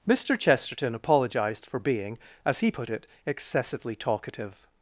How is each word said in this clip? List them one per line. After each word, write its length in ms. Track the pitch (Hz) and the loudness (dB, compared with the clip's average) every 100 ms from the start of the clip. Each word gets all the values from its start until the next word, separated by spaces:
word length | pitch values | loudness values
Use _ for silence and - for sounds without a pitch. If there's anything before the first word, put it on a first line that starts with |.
| - | 2
Mister 280 | 262 - | 0 2
Chesterton 600 | 135 - 131 - - 127 | 2 4 4 2 -4 -4
apologised 720 | 113 - 147 123 123 107 110 - | -4 4 4 4 0 0 -2 -6
for 120 | 127 | -4
being, 380 | 120 117 98 120 - - | 0 -2 -4 -10 -18 -4
as 160 | - 135 | -2 2
he 120 | 226 | 0
put 200 | - 117 | 0 -6
it, 160 | 110 - _ - | -8 -10 _ -8
excessively 720 | 139 - 139 - - 120 110 | -4 -2 -2 -2 -6 -6 -4
talkative. 600 | - 107 - - 104 - _ _ | -2 -2 -4 -10 -12 -12 _ _